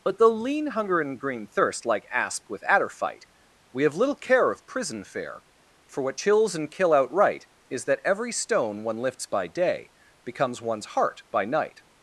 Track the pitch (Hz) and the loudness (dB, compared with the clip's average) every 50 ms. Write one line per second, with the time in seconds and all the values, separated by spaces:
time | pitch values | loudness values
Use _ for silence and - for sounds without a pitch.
0 | _ 190 190 - 226 226 226 220 226 262 294 302 302 294 202 220 214 196 180 170 | _ -2 2 6 6 6 6 4 -4 -4 -4 -4 -4 -4 -4 -4 -2 0 0 0
1 | 151 139 135 117 131 139 127 113 104 - - 196 170 107 - - - 120 110 101 | 0 -2 -6 -6 -6 -6 -6 -6 -10 -4 0 2 2 2 0 -2 0 0 0 0
2 | - - - 123 110 95 - - _ - 104 95 - - 190 190 131 - - - | -2 -4 -2 -2 -2 -2 -6 -10 _ -10 -12 -6 2 2 4 4 4 0 -4 -4
3 | 101 73 55 - - _ _ _ _ _ _ _ _ _ - 127 143 151 139 175 | -6 -6 -6 -10 -20 _ _ _ _ _ _ _ _ _ -2 0 0 2 2 2
4 | 247 285 269 - - - 254 254 190 123 101 - _ - - 262 233 151 113 107 | 0 0 0 -4 2 2 4 4 6 4 2 -2 _ -8 -6 -6 -6 -6 -8 -10
5 | 92 - - 107 82 69 57 - _ _ _ _ _ _ _ _ _ _ - 147 | -10 -10 -10 -8 -8 -8 -12 -16 _ _ _ _ _ _ _ _ _ _ -6 -4
6 | 131 135 135 - - 196 208 214 220 208 175 160 151 143 - - 190 170 156 139 | -4 -4 -4 -2 2 2 4 4 4 2 0 -6 -6 -8 -2 0 4 6 6 4
7 | 135 131 156 185 202 139 80 69 - _ _ _ _ _ 135 123 - - 139 - | 4 2 2 2 2 2 2 -2 -12 _ _ _ _ _ -8 -6 -2 -2 -2 0
8 | - 156 196 202 240 240 - - - - 226 185 127 107 104 104 107 113 110 113 | 0 -2 -2 -2 -2 -6 -6 -8 -4 0 0 0 0 0 -4 -4 -4 -6 -4 -2
9 | 123 131 - - - _ - 101 92 85 _ 170 180 165 101 - - _ _ _ | -4 -4 -4 -6 -8 _ -4 -4 -4 -4 _ -2 0 0 -2 -4 -8 _ _ _
10 | _ _ _ _ _ 127 - - 143 123 123 107 120 113 113 107 104 - - 269 | _ _ _ _ _ -14 -4 -2 -2 -2 -2 -6 -6 -6 -6 -6 -8 -6 -2 0
11 | 240 - - - - _ - 107 98 104 - 156 107 - - - _ _ _ _ | 0 0 -2 -8 -14 _ -2 -2 0 0 -2 -2 -2 -4 -10 -20 _ _ _ _